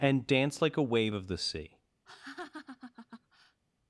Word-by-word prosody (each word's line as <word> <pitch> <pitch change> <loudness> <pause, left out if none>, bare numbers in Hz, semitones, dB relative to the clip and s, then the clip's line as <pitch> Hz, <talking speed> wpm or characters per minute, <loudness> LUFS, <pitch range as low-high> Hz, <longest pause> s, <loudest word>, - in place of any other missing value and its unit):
'And 135 -3 +3
dance 140 +3 +2
like 155 -1 +1
a 155 - +3
wave 115 -4 +1
of 100 -3 -7
the 90 -2 -5
sea. 80 -2 -5
130 Hz, 125 wpm, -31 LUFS, 100-140 Hz, -, And